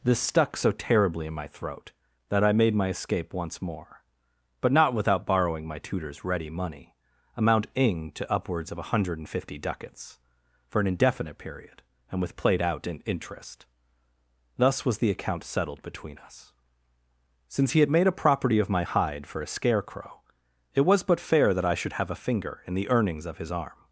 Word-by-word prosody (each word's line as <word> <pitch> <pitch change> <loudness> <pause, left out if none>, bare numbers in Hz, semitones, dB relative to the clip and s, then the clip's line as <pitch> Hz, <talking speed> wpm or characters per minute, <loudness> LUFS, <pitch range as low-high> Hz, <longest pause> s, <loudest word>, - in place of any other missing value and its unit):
This 125 -2 +4
stuck - - +3
so - - +4
terribly 90 -8 +1
in 80 - -8
my 75 -1 -7
throat 70 - -10 0.4
that 100 0 +3
I 105 0 +5
made 115 0 +5
my 100 -3 +1
escape 85 -2 -3
once 85 -3 -5
more, 80 -4 -10 0.6
but 125 - +2
not 155 -2 +6
without 100 -4 +1
borrowing 85 -4 +1
my 75 -1 -8
tutor's 75 -6 -7
ready 90 -4 -3
money, 80 -4 -8 0.4
amount 110 -1 +4
ing 90 - +1
to - - -7
upwards 85 -3 -2
of - - -8
a 85 - -7
hundred 90 -7 -1
and 80 - -11
fifty - - -6
ducats, - - -9 0.5
for - - 0
an 100 - +2
indefinite 90 -2 +1
period, - - -14 0.3
and 95 - -2
with 90 - -5
played 90 - +2
out 85 -3 -2
in - - -6
interest. - - -8 0.9
Thus 135 +1 +3
was 120 -5 +1
the 115 -4 +3
account 95 - -4
settled 70 -1 -4
between - - -12
us, - - -19 1.0
since 135 -2 +2
he 160 - +4
had 150 -1 +6
made 165 +5 +5
a 190 - +6
property 135 - +3
of 105 - +1
my 90 -3 +1
hide 75 -4 -1
for - - -7
a - - -7
scarecrow, - - -2 0.6
it 135 - +6
was 190 +5 +5
but 175 -3 +2
fair 160 - +4
that 90 -1 -1
I 85 -1 +2
should - - -4
have - - -3
a - - -4
finger - - -4
in 90 - -6
the 100 +5 -2
earnings 95 -10 +2
of 80 - -8
his 80 +2 -7
arm. 85 -4 -6
95 Hz, 195 wpm, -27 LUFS, 80-115 Hz, 1.0 s, not